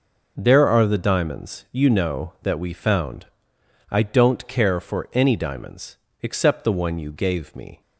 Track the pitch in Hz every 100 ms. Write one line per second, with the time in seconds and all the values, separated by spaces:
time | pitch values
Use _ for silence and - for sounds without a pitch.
0 | _ _ _ - 104 135 135 113 107 104
1 | 101 95 82 58 - - _ 127 139 104
2 | 82 69 85 _ 101 80 90 82 110 98
3 | 73 57 - _ _ _ _ _ _ 104
4 | 107 127 120 127 - - 101 90 - 98
5 | - 127 139 101 80 67 50 50 - -
6 | _ _ - - 156 - 117 92 85 85
7 | 76 76 92 90 73 - 50 50 _